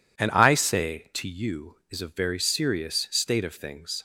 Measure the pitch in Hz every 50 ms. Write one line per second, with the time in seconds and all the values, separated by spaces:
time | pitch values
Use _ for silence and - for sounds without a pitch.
0 | _ _ _ - 104 107 - 92 113 131 147 143 - - - 92 82 80 80 78
1 | - _ - - - 98 87 90 117 113 87 73 76 85 85 _ _ _ 101 90
2 | 92 80 _ - 92 90 90 90 - - - - 156 143 107 85 80 80 - -
3 | - - - - - - 120 117 92 82 - - - 73 71 71 82 - - -